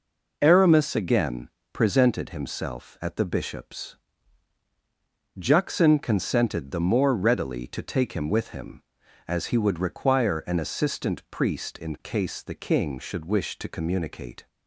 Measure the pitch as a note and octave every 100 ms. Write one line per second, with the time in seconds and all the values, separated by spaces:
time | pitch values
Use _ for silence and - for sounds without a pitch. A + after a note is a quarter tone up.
0 | _ _ _ _ D3 F3+ F#3+ D#3 - A#2
1 | F2+ A#2 D2 A#1+ A#1+ _ _ - G#2+ C3
2 | B2+ G2+ C#2+ D2+ C#2+ - C#2+ B1 - _
3 | E2+ - F#2 F2+ - C#2 - - - -
4 | _ _ _ _ _ _ _ _ _ _
5 | _ _ _ G2 F2+ D#3+ - - D#3+ D3+
6 | - G2+ - B2 A#2+ E2+ C#2 E2+ F2 A#2+
7 | C#3 A2+ G#2 A2+ C#2 B1 A#1+ - - C3
8 | C3 E2 D2+ G#2+ - C#2+ A1+ - _ _
9 | _ _ - F2 - A#2 G#2 E2 F2 -
10 | C3+ C3 A2+ D#2+ - F2 D#2 - D3 -
11 | A#2+ E2+ _ - B2 D2 - - D#2+ D2+
12 | - A2 F#2 - - E2 - D3+ D#2+ C2
13 | - F2 D#2+ G2+ - - F2+ - E2 F#2
14 | D#2+ - B1 G#1+ _ _